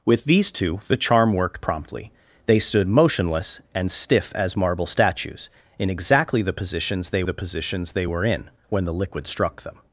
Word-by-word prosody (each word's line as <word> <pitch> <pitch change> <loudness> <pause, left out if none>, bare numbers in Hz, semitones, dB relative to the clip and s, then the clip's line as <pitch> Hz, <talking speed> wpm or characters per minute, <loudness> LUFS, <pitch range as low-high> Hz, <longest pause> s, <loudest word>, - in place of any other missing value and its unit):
With 115 0 +2
these 185 +7 +5
two 90 -1 -2
the 130 - +2
charm 115 -2 +4
worked 90 -2 -3
promptly. - - -7 0.4
They 110 -1 +6
stood 105 -2 +2
motionless 100 - +2
and 95 -1 -2
stiff - - +3
as 95 +3 -2
marble 90 -2 -1
statues, - - 0 0.3
in 95 -1 -2
exactly 115 - +3
the 95 -3 -3
positions 90 -1 -3
they 95 -2 0
the 90 0 -3
positions 90 -1 -5
they 95 -2 -2
were 85 0 -2
in - - -2 0.2
when 100 -3 -2
the 85 -1 -4
Liquid 95 +2 -6
struck - - -2
them. - - -14
95 Hz, 180 wpm, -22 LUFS, 90-110 Hz, 0.4 s, They